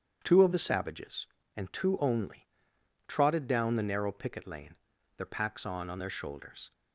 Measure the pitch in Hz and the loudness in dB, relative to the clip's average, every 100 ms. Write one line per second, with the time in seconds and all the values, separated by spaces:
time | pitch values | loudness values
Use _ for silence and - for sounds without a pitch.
0 | _ _ - 185 190 175 - 98 82 78 | _ _ 6 8 8 4 0 0 -2 -8
1 | - - - _ _ - 95 - 190 190 | -12 -12 -14 _ _ -8 -8 -2 -2 2
2 | 139 117 101 - _ _ _ _ _ _ | 0 0 -2 -10 _ _ _ _ _ _
3 | - - 143 160 127 120 117 117 104 101 | -8 2 2 2 0 2 2 2 2 0
4 | 101 - 131 - - 76 73 - _ _ | -2 -4 -8 -8 -10 -12 -12 -20 _ _
5 | _ - - - 107 - 107 90 90 92 | _ -10 -8 -2 -4 -2 -6 -4 -4 -4
6 | 95 - 76 71 71 - - _ _ | -6 -6 -8 -10 -14 -16 -18 _ _